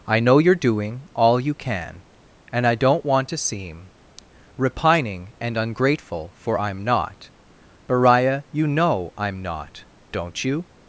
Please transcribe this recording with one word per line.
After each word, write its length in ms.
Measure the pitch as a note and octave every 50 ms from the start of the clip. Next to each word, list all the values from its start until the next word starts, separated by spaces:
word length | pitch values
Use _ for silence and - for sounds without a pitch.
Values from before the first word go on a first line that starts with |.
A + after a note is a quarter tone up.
| _
I 120 | - A2 A2+
know 200 | A#2 B2 C3 D3
you're 160 | D#3+ F3 F#3+
doing 540 | F3 - B2 A2 G#2 G#2 G#2 A#2 C3 C#3+ - -
all 260 | B2+ A#2 A#2 A#2+ B2+
you 140 | B2+ D3 D3
can, 500 | - - C3+ G#2+ F2+ F2 - - F#2 - _ _ _ _ - - - _ -
and 140 | - A#2+ B2
I 100 | A#2+ A#2+
don't 300 | A2+ C3+ C3 D3 E3+ -
want 240 | C#3+ C3 C3 C3
to 100 | - E3+
seem 520 | D3 - - - G2+ F#2+ F2 D#2 E2 F2+ F#2 _ _ - - - - - _ - - - - -
repining 800 | - C3 B2+ - - - D#3+ E3 E3 C3 G#2+ G2 F2 F2+ G#2+ - -
and 160 | A#2 A#2+ A#2
ungrateful 760 | A#2 A2+ A2+ A2 - B2+ C3+ D3 - - - F2+ E2 D#2 E2 -
for 220 | - - A#2 A2
I'm 260 | F2 G#2 G#2 G2 F#2+ G2+
not, 460 | A#2 B2 G2+ - - - - - - - - - - - - - - - _ _
Beriah 560 | - B2+ B2+ B2+ B2 B2 B2 B2+ C3 C3+ C#3 C#3 _
you 160 | - D3 D#3
know 460 | D3+ C#3+ D3 E3+ E3+ C3 F#2+ F2+ E2 _
I'm 240 | - G#2 G2+ F#2+ F#2+
not, 420 | F#2 F2+ E2 D#2 D2 - - - - - - - - -
don't 320 | - F#2+ E2+ F2 - - -
you?" 220 | C3 C#3 D#3+ F3+ _ - _ -